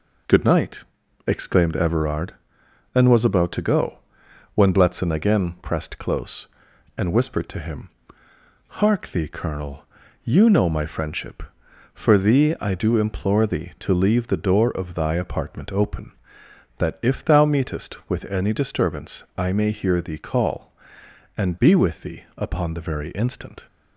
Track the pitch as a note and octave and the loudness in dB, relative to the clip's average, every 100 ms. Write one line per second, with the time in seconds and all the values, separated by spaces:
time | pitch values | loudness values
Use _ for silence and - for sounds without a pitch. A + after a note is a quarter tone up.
0 | _ _ - F2+ A2 F3+ - - - _ | _ _ 0 2 4 2 0 -10 -20 _
1 | _ _ - - - F#2+ E2+ - E2 E2 | _ _ -6 -4 0 0 0 0 -2 0
2 | D2+ D2+ F2 - _ _ _ _ _ B2+ | -2 -4 -6 -12 _ _ _ _ _ 2
3 | B2+ A#2+ A2+ F#2+ F2 - E2+ D3 - - | 4 4 4 2 0 -2 -2 -2 -2 -8
4 | _ _ _ - _ - G2 F#2+ F2+ - | _ _ _ -20 _ 2 4 6 4 2
5 | F2 E2 G2+ G#2+ F2 F2 - E2 - - | -2 0 2 2 0 -6 -4 -4 -4 -8
6 | - C#2+ - - - _ _ _ _ - | -4 -4 -4 -10 -12 _ _ _ _ -6
7 | F2+ G2+ B2+ - - - D2 C#2+ - _ | 0 0 0 -4 -6 -8 -8 -10 -12 _
8 | _ - _ _ _ _ _ - G#3 G#3+ | _ -20 _ _ _ _ _ 0 0 0
9 | - F#2 D2+ - D#2+ D2+ D2 C#2 _ _ | -2 -4 -4 -6 -6 -4 -8 -10 _ _
10 | - _ - C#3+ A3+ F3 F2 D#2 D2+ - | -20 _ 0 4 6 6 4 0 -2 -4
11 | D#2 D#2 - - - _ _ - _ - | -6 -6 -10 -12 -12 _ _ -20 _ -4
12 | - G#2 G2 C3 D3+ D#3+ G#2 F#2 A2 A#2 | 4 4 6 4 2 0 -4 0 0 2
13 | G#2+ - G2 G#2 A2 D#2 E2 - - F2+ | 0 -2 0 2 2 -2 -6 -8 0 2
14 | G2 A#2+ A#2 F2 F#2+ G2 A#2+ - F2+ E2+ | 4 2 0 -2 2 2 2 -2 -6 -4
15 | D#2 E2+ F2+ - D2 - C#2 G2 G#2 - | -2 -2 -2 -4 -6 -8 -6 -2 0 -2
16 | - _ _ - - - _ _ E2 - | -10 _ _ -20 -20 -20 _ _ -2 0
17 | A#2 C3+ - D3 D3+ D3 B2+ D#2+ - - | -2 -2 4 4 4 2 -2 -6 -8 -14
18 | _ F2+ - G2 G2 A2 C3+ - F2+ D2+ | _ -4 -2 -2 0 -2 -2 0 -2 -2
19 | D2 - - - F#2 G2 G#2+ G#2+ F#2+ F2+ | -10 -14 -12 -4 -2 0 0 0 0 0
20 | E2+ D#2 - B2+ G2 - _ _ - - | -2 -10 -4 0 0 -2 _ _ -20 -20
21 | - - _ - F#2+ E2+ C3 F#3+ F#2 - | -20 -20 _ -4 -2 2 4 4 2 -2
22 | - D#2+ - - G2+ G2 E2+ E2 E2 D2+ | -12 -12 -18 -10 -6 -2 -4 -4 -6 -6
23 | D2+ - A#2+ - - - - _ _ | -6 -4 -4 -4 -12 -16 -20 _ _